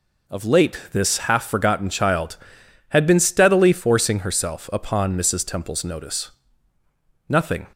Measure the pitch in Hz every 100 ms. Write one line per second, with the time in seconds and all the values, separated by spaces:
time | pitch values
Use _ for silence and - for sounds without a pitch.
0 | _ _ _ 101 107 160 156 - - 98
1 | 98 - - 113 - 104 104 101 98 -
2 | 101 87 80 - - - _ _ _ 151
3 | 156 175 - - 196 190 185 175 120 117
4 | - 104 95 - 87 78 - 104 - 107
5 | 95 90 87 90 - 92 82 85 87 80
6 | 76 - - _ _ _ _ _ _ _
7 | _ _ _ 147 165 82 76